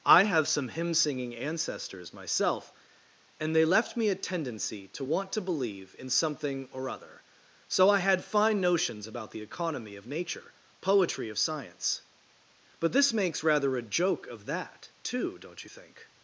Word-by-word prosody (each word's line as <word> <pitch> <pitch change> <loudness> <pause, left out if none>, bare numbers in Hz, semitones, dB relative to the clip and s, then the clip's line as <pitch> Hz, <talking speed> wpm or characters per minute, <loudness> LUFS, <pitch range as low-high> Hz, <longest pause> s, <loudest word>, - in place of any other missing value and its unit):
I 180 - +10
have 160 -7 +3
some 145 -5 +1
hymn 170 +3 -2
singing 130 -7 +2
ancestors 120 - -5
myself, - - -1 0.7
and 155 +1 -1
they 160 0 +7
left 195 +9 +3
me 225 -2 +3
a 195 - +2
tendency 125 - -4
to 135 - -6
want 190 +8 -1
to 215 - 0
believe 120 - -4
in 130 - -9
something 140 -1 0
or 130 0 -5
other, - - -11 0.4
so 185 +1 +5
I 200 -1 +6
had 190 0 +3
fine 210 -1 +3
notions 175 - +1
about 110 -1 -8
the 110 - -8
economy 115 -4 -5
of 100 +3 -15
nature 165 +5 -5 0.3
poetry 190 - +2
of 105 - -5
science. 155 +1 -1 0.8
But 165 +3 +1
this 280 -1 +5
makes 185 -8 0
rather 145 -4 +3
a 120 - -2
joke 170 - 0
of - - -12
that, - - -6
too 360 +9 -3
don't - - -13
you - - -16
think?" - - -18
160 Hz, 170 wpm, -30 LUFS, 125-185 Hz, 0.8 s, I